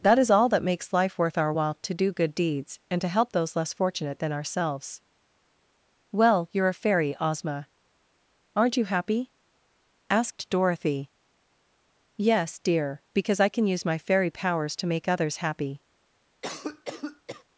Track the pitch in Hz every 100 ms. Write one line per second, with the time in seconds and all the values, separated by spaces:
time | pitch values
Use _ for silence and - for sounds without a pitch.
0 | 196 247 233 202 240 208 180 180 - 180
1 | 190 - 165 170 151 156 151 151 - 170
2 | 196 180 160 151 170 143 - - _ 180
3 | 175 196 240 175 165 170 165 - 185 -
4 | 147 139 156 147 147 - 165 139 - -
5 | _ _ _ _ _ _ _ _ _ _
6 | _ 202 233 196 170 196 190 185 208 185
7 | 147 139 160 156 156 143 147 _ _ _
8 | _ _ _ _ _ - 247 240 202 190
9 | - 220 254 _ _ _ _ _ _ _
10 | _ 208 240 - - 185 185 170 156 139
11 | 139 _ _ _ _ _ _ _ _ _
12 | _ - 214 220 165 - - 165 143 147
13 | _ 202 - 196 202 240 208 180 180 160
14 | - 190 175 - 185 170 151 - 175 165
15 | - 180 156 - 165 151 139 143 _ _
16 | _ _ _ _ - - 302 302 - -
17 | 294 - - - _